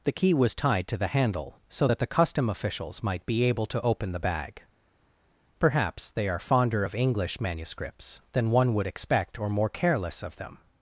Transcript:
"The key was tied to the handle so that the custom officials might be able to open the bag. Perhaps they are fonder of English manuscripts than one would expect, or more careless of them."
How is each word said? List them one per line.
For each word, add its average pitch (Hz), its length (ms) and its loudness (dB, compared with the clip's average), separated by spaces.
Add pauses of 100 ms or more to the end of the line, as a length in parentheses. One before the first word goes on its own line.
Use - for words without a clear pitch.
"The - 160 -2
key 185 140 4
was 131 220 4
tied 107 320 0
to 110 100 -4
the 92 160 -2
handle 104 460 0 (100)
so - 180 0
that 120 140 2
the - 80 0
custom 147 420 2
officials 98 540 -6
might 92 240 -2
be 117 160 0
able 120 240 0
to 117 140 -4
open 110 320 0
the 85 80 -4
bag. 82 420 -4 (1000)
Perhaps 135 500 0
they 107 160 -2
are 90 120 -2
fonder 117 460 2
of 98 120 -2
English 113 480 0
manuscripts - 800 -6 (100)
than 113 180 2
one 123 220 4
would 101 140 0
expect, - 520 -2
or 104 120 -2
more 104 180 2
careless 113 540 -2
of 85 140 -10
them." - 220 -12 (220)